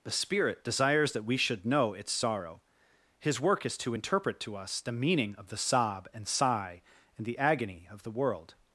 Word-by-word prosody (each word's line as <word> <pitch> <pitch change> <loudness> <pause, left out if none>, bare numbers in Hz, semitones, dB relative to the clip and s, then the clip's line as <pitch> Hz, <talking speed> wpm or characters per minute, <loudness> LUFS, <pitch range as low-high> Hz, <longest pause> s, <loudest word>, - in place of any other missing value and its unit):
The - - -10
Spirit - - +1
desires 140 +4 +4
that 110 - -5
we 125 +3 +1
should 120 -5 +1
know 120 -4 +3
its - - -7
sorrow. - - -2 0.6
His 145 -4 0
work 180 -1 +2
is 125 - -4
to 125 - -3
interpret 190 - -1
to 110 -4 -7
us 95 0 -5
the 125 - -4
meaning 125 - +1
of 100 0 -18
the 110 - -10
sob 105 -4 +1
and 110 -3 -13
sigh 95 -8 +1 0.3
and 110 - -8
the 120 0 -5
agony 115 - +1
of 105 -1 -17
the 115 - -10
world. 130 +5 -3
120 Hz, 200 wpm, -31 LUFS, 105-135 Hz, 0.6 s, desires